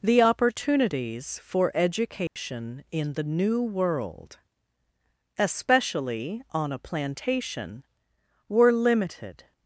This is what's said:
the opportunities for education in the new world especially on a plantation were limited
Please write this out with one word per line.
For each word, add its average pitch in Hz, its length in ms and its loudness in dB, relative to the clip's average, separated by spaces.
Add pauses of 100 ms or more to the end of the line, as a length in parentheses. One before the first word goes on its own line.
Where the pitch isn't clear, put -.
the 233 200 6
opportunities 226 1200 2
for 185 320 0
education 156 1120 -2
in 151 260 -2
the 156 80 -2
new 190 380 0
world 180 760 -4 (1000)
especially 175 1040 0 (120)
on 151 180 -2
a 135 80 -6
plantation 139 1040 -6 (640)
were 233 260 6
limited 226 760 0 (180)